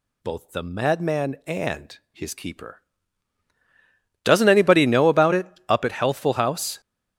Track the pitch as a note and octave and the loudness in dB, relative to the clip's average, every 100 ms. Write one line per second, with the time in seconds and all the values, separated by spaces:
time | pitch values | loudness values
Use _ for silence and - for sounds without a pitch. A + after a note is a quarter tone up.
0 | _ _ F2+ E2 _ F2 F2 F#2 C3+ E3+ | _ _ -10 -10 _ -12 -10 -4 -2 -2
1 | E3+ D3+ C#3 C3+ - F3 D#3+ D2 D2 - | -2 -4 -6 -8 -10 -6 -6 -8 -12 -20
2 | _ - D#2 - F2+ D#2+ A1+ - _ _ | _ -14 -14 -10 -12 -12 -18 -20 _ _
3 | _ _ _ _ _ _ _ _ _ _ | _ _ _ _ _ _ _ _ _ _
4 | _ _ - F3 G#3+ G3+ F#3 E3+ C3+ A#2+ | _ _ 2 4 6 4 6 4 4 4
5 | D#3+ D#3 D#3+ F3+ F#3 _ - A2+ A#2+ - | 4 4 2 0 -4 _ -2 -2 -2 -2
6 | B2+ C#3 D3 B2 A#2 E3 - - _ _ | -4 -2 -4 0 -2 -4 -10 -12 _ _
7 | _ | _